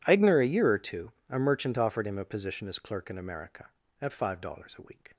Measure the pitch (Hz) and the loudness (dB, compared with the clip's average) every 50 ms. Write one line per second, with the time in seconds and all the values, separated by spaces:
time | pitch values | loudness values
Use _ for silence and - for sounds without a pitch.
0 | - - 185 202 208 208 175 143 127 127 160 220 220 127 104 98 - - - 87 | 6 6 6 8 8 6 6 6 4 4 2 2 4 4 2 2 -2 -6 -8 -8
1 | 85 110 _ _ _ _ 127 131 135 143 143 - - 135 117 123 117 113 - 120 | -10 -10 _ _ _ _ -2 0 2 2 2 2 0 -4 0 0 0 0 0 -2
2 | 104 104 98 98 95 - - 104 98 98 - - 104 98 90 - - - 107 95 | -4 -4 -4 -6 -8 -6 -8 -6 -6 -6 -8 -8 -8 -8 -10 -10 -8 -8 -8 -8
3 | - - 95 92 90 92 87 78 80 - _ - - - _ _ _ _ _ _ | -8 -10 -12 -10 -10 -8 -10 -10 -12 -14 _ -20 -20 -20 _ _ _ _ _ _
4 | 139 143 - - 123 98 95 87 90 87 73 - - - - - - - - _ | -8 -8 -4 -4 -4 -4 -4 -6 -8 -12 -12 -12 -16 -18 -18 -18 -18 -20 -20 _
5 | _ - - | _ -20 -20